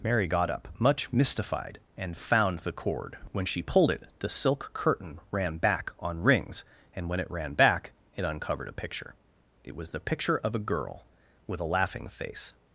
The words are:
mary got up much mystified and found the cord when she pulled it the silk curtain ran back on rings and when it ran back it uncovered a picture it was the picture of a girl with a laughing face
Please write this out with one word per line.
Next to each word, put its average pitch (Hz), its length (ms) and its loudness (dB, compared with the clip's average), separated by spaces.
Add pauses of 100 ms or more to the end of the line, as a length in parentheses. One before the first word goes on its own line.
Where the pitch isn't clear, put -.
mary 113 220 2
got 87 240 2
up - 180 -6 (120)
much 135 340 2
mystified - 640 2 (180)
and 90 220 -6
found 98 420 2
the 90 120 -4
cord - 460 -4 (160)
when 92 120 -2
she - 160 -2
pulled 143 320 4
it - 140 0 (160)
the - 100 -4
silk - 440 2
curtain 87 460 -2 (120)
ran 90 260 0
back 92 420 0
on 85 220 -4
rings 110 420 2 (320)
and 87 140 -4
when 90 100 0
it - 120 -4
ran 78 220 -4
back 101 400 4 (220)
it 95 100 -2
uncovered 76 440 -4
a - 40 -14
picture - 420 -8 (480)
it - 120 -12
was 80 140 -8
the 80 100 -6
picture - 380 0
of 110 160 0
a 113 60 0
girl 76 460 -2 (420)
with 87 140 -4
a 82 100 0
laughing 92 360 0
face - 440 -8 (220)